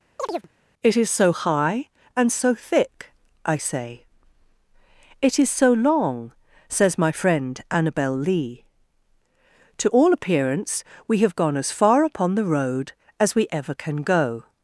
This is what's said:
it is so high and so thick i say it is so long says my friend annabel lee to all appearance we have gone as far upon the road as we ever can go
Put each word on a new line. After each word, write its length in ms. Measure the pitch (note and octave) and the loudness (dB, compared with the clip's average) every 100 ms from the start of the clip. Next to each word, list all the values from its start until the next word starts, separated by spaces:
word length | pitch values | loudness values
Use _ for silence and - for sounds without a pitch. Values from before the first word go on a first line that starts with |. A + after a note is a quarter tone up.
| _ - C5+ D#4+ - _ _ _ | _ -10 -8 -8 -12 _ _ _
it 140 | A#3 A3+ | 0 2
is 120 | A3+ | 0
so 240 | - F#3 | 2 2
high 560 | E3+ F3 D3 D3+ A3 D4 _ _ | 2 -2 0 0 -2 -8 _ _
and 160 | - A#3+ | -2 0
so 240 | - B3+ | 0 -2
thick 560 | A3+ - E4 - _ - _ _ _ | -2 0 0 0 _ -20 _ _ _
i 120 | - D3+ | -4 -4
say 480 | - C#3 A#2+ A#2+ _ _ _ _ _ _ _ _ _ _ _ _ | -4 -8 -10 -16 _ _ _ _ _ _ _ _ _ _ _ _
it 180 | C4+ - | 0 2
is 100 | C4+ | 0
so 240 | - C4 | 2 2
long 600 | A#3 C4 D#4 F3 A#2+ A#2 _ _ _ _ | 4 2 2 0 -4 -12 _ _ _ _
says 280 | - G3 F3+ | 2 2 4
my 140 | D#3+ | 0
friend 500 | - F#3+ D#3+ C3 C3 - | 0 0 0 -2 -8 -4
annabel 440 | E3+ D#3+ D3+ C3+ | -2 0 0 -2
lee 500 | C3 D3 F#3 B2+ A#2+ _ _ _ _ _ _ _ _ _ _ _ - | -2 -2 -2 -4 -12 _ _ _ _ _ _ _ _ _ _ _ -4
to 100 | - | 2
all 260 | A#3+ E4 | 4 4
appearance 720 | F4+ - D#3+ C3 D3 - - - - - | 2 0 0 0 -2 -4 -10 -12 -20 -4
we 120 | A3 | 0
have 180 | G#3+ - | 0 0
gone 200 | D#3+ C#3+ | -2 -2
as 160 | - | -6
far 320 | - G#3+ B3+ | 2 4 4
upon 300 | D#4+ - F3+ | 2 0 -2
the 100 | G3+ | -2
road 480 | G3+ D3 C3+ C3 C#3 _ _ _ | -2 -2 -2 -4 -8 _ _ _
as 160 | G#3 | 0
we 120 | A3+ - | 0 -2
ever 220 | D#3 C#3 | -4 -8
can 280 | C#3+ - D3 | -10 -8 -6
go 420 | D3 F3+ C3 A#2 _ _ | 0 0 0 -4 _ _